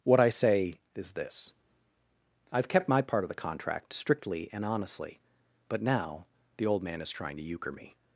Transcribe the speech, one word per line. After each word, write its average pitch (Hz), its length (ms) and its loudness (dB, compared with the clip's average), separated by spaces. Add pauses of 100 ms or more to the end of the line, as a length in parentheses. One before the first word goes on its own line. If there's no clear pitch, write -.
What 127 160 8
I 120 100 8
say 101 460 4 (200)
is 92 160 -10
this: - 420 -10 (960)
I've 127 160 0
kept 185 220 2
my 135 120 4
part 113 220 0
of 87 60 -6
the 85 60 -8
contract - 580 -6
strictly 92 580 -2
and 104 140 -6
honestly, 98 540 -4 (500)
but 110 120 -2
now 87 440 -2 (320)
the 110 80 0
old 104 180 2
man 85 180 -6
is 78 100 -6
trying 76 260 -8
to 76 60 -10
euchre 82 280 -6
me." - 240 -16 (200)